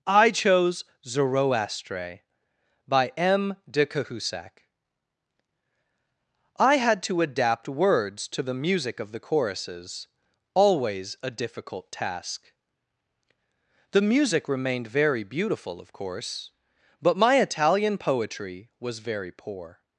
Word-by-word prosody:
I 210 +4 +8
chose 180 -5 +3 0.2
'Zoroastre', 130 -9 -1 0.7
by 130 -2 +3
M. 195 +3 +1
de 145 0 +3
Cahusac. 125 -7 -7 1.9
I 255 +7 +6
had 225 -8 +2
to 175 -2 -1
adapt 125 -6 0
words 135 - +1
to - - -4
the 130 -2 -5
music 170 +8 -2
of 105 - -8
the 115 - -9
choruses, 90 - -4 0.5
always 125 - +2
a 130 - -5
difficult 120 -2 -9
task. - - -7 1.4
The 200 - +5
music 215 - +2
remained 130 -3 -2
very 140 -3 +1
beautiful, 165 - -5
of - - -20
course, - - -8 0.5
but 175 +2 +3
my 245 +5 +6
Italian 200 +2 +2
poetry 110 - -4
was 120 -2 -7
very 105 -5 -7
poor. 90 -5 -13
140 Hz, 110 wpm, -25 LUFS, 115-190 Hz, 1.9 s, I